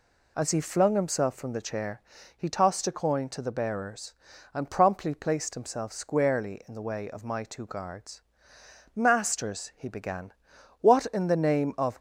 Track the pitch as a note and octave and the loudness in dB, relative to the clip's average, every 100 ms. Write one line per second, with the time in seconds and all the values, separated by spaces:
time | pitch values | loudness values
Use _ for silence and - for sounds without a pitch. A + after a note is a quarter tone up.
0 | _ _ _ - D#3 E3 - F3 G3 G#3+ | _ _ _ -4 0 0 0 4 4 4
1 | F3 - C3+ - C3 A2+ - A2 G#2 G#2+ | 0 0 0 0 -6 -6 -4 -6 -6 -8
2 | _ - - _ E3+ - F#3+ F#3+ - - | _ -20 -20 _ -6 4 4 4 -4 -2
3 | D#3+ C#3+ C3 - B2 A#2 A2+ G2+ G2 G#2+ | 0 0 -2 -6 -6 -2 -2 -2 -6 -10
4 | - _ - - - C#3 C#3+ - F#3+ G3 | -16 _ -20 -20 -10 -8 -6 4 4 4
5 | D#3+ C#3+ D#3 D#3 - - A#2 A#2 A2 - | -6 -4 -2 -2 -2 -8 -10 -8 -8 -10
6 | - D3+ C#3 B2+ G#2 G2 - A2 A2 G#2+ | -2 2 4 2 -2 -10 -12 -8 -6 -4
7 | G#2 - A#2 A2+ A2 - A2+ G2+ F#2 F2 | -6 -10 -6 -6 -6 -12 -10 -8 -8 -12
8 | - - _ _ _ - - - - - | -14 -20 _ _ _ -20 -20 -20 -12 0
9 | A#3+ A#3+ - - A2+ G2 - _ B2+ G#2+ | 4 4 0 -2 -4 -6 -12 _ -10 -6
10 | G2+ F#2 F#2+ _ _ - - _ G#3 B3+ | -6 -6 -10 _ _ -20 -20 _ 6 6
11 | - G#3 F3+ E3 D#3 D3 C#3+ C#3 B2+ - | 4 -2 2 4 4 2 0 0 -2 -2